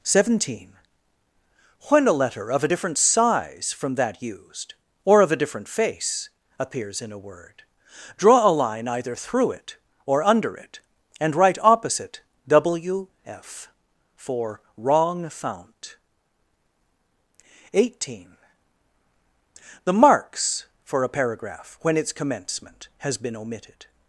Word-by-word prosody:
Seventeen, 215 +2 +1 1.2
When 295 -3 +5
a - - +6
letter 130 -4 -3
of 140 +2 -1
a - - +3
different 175 -2 -2
size 230 0 +3
from - - -5
that - - -3
used, 435 - -12 0.3
or 205 +2 +7
of 190 - +6
a 160 - +2
different 110 -9 -5
face, 425 - -3 0.3
appears 100 +1 -7
in 115 -3 -12
a 105 - -13
word, 95 -3 -20 0.5
draw 220 +3 +7
a 165 - +3
line 115 -3 -3
either 125 0 -5
through 245 - -1
it 445 - -15 0.3
or 140 +2 +1
under 215 +1 +2
it, 435 - -19 0.4
and 155 0 -1
write 190 0 +5
opposite 330 - +3 0.3
w 170 +5 +1 0.2
f, - - -16 0.4
for 115 -5 -7 0.2
'wrong 160 +7 +1
fount.' 150 - -11 1.8
Eighteen, 130 - -2 1.5
The 180 - 0
marks 285 +8 +4
for 135 -3 -3
a 125 - -2
paragraph, 125 -6 -6
when 160 -1 +1
its 155 - -2
commencement 150 -3 -8
has 140 -5 -4
been 120 -1 -8
omitted. 110 0 -14
160 Hz, 120 wpm, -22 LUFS, -, 1.8 s, or